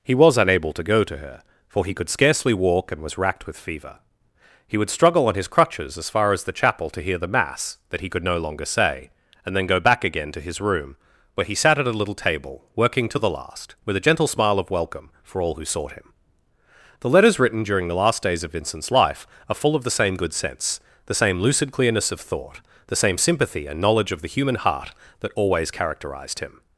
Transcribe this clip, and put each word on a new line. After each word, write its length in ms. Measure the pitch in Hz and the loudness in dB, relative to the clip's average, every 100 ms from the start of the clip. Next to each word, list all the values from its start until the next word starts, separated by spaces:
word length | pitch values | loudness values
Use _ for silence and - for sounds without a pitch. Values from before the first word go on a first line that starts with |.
He 120 | - | 0
was 220 | 127 160 120 | 6 8 8
unable 360 | 95 92 78 | 4 4 0
to 100 | 76 | -6
go 200 | 85 107 | 2 2
to 140 | 101 71 | 2 -4
her, 260 | 71 64 _ _ _ | -12 -16 _ _ _
for 180 | 104 | -4
he 80 | 90 | -4
could 160 | - 87 | -4 -6
scarcely 440 | - 139 147 135 | 2 2 4 0
walk 380 | 101 92 87 - | 2 2 2 -2
and 100 | 76 | -10
was 160 | 78 - | -10 -2
racked 280 | 95 - | -4 -4
with 100 | - | -12
fever. 420 | - - 76 - - _ _ _ _ _ _ _ | -12 -10 -10 -12 -20 _ _ _ _ _ _ _
He 100 | 107 | -2
would 120 | 104 | -2
struggle 380 | - 170 170 120 | 4 6 6 2
on 80 | |
his 120 | 95 90 | 0 0
crutches 500 | - 156 - 71 82 | 2 2 0 -10 -10
as 120 | - | -4
far 240 | 107 104 | 0 2
as 120 | 95 | 0
the 60 | - | -4
chapel 380 | - 127 - 80 | 0 0 0 -8
to 100 | - | -6
hear 160 | 87 87 | -4 -4
the 100 | 87 | -2
Mass 500 | 127 78 65 - - _ | -2 -2 -6 -10 -12 _
that 120 | 85 | -8
he 80 | 90 | -6
could 140 | 90 | -4
no 140 | 90 87 | -2 -2
longer 280 | 80 76 | -4 -6
say 440 | 78 - 92 67 65 _ _ _ | -4 0 0 0 -14 _ _ _
and 140 | - 95 | -4 -2
then 80 | |
go 140 | 92 92 | 2 4
back 240 | 101 120 | 4 4
again 280 | 95 80 76 | 0 -4 -6
to 100 | 78 | -8
his 200 | 78 82 | -10 -4
room, 340 | 104 90 69 69 _ _ _ | -2 -2 -4 -18 _ _ _
where 140 | - 98 | -6 -4
he 80 | |
sat 240 | 101 156 147 | 2 4 4
at 80 | 123 | 0
a 100 | 107 | -2
little 160 | 101 | -4
table, 500 | 101 95 78 69 67 _ | -2 -4 -4 -8 -16 _
working 340 | - 120 - 113 | 0 0 0 -2
to 80 | 113 | -2
the 120 | 104 | -2
last, 440 | 71 65 - - - | -2 -10 -18 -20 -12
with 100 | - | -4
a 120 | 98 147 | 0 2
gentle 200 | 160 151 | 2 0
smile 320 | - 107 101 | 2 2 2
of 100 | 90 | 0
welcome 400 | 90 82 - 76 _ | -2 -4 -8 -16 _
for 180 | - 95 | -10 -4
all 140 | 85 | -4
who 100 | 76 | -4
sought 280 | 78 82 73 | -6 -6 -6
him. 200 | - _ _ _ _ _ _ _ _ - _ | -12 _ _ _ _ _ _ _ _ -20 _
The 100 | 123 | 4
letters 300 | 165 120 - | 6 6 6
written 240 | 123 110 | 2 2
during 240 | 104 98 87 | -2 -2 0
the 80 | |
last 260 | 87 107 - | 4 4 2
days 220 | 98 87 | -2 -2
of 80 | 80 | -4
Vincent's 400 | 80 78 80 - | -8 -8 -10 0
life 340 | 127 82 71 - - - | 4 4 0 -16 -20 -8
are 60 | |
full 200 | 107 151 | -2 0
of 80 | 151 | 0
the 60 | 120 | -2
same 260 | - 104 | 0 0
good 200 | 92 85 | 0 -4
sense, 440 | - 76 67 - - _ _ _ | -4 -6 -6 -6 -8 _ _ _
the 80 | |
same 260 | 101 107 90 | 0 2 2
lucid 320 | 113 147 139 | 2 2 -2
clearness 400 | - 123 110 - | 0 2 2 -2
of 80 | - | -6
thought, 400 | - 78 - - _ _ _ | -6 -8 -8 -18 _ _ _
the 100 | 95 | 0
same 200 | 107 87 | 0 2
sympathy 480 | - 165 139 90 | 0 0 -2 -2
and 160 | 71 78 | -8 0
knowledge 300 | 101 110 98 | 2 2 0
of 120 | 87 | -4
the 40 | 82 | -4
human 300 | - 139 117 | -2 -2 0
heart 340 | 98 69 - - - _ | 0 -2 -10 -18 -20 _
that 100 | 104 - | -8 -2
always 340 | 101 85 80 | 0 0 -2
characterized 680 | - 85 76 71 69 69 - | -4 -4 -4 -10 -12 -12 -10
him. 180 | 69 - _ | -10 -14 _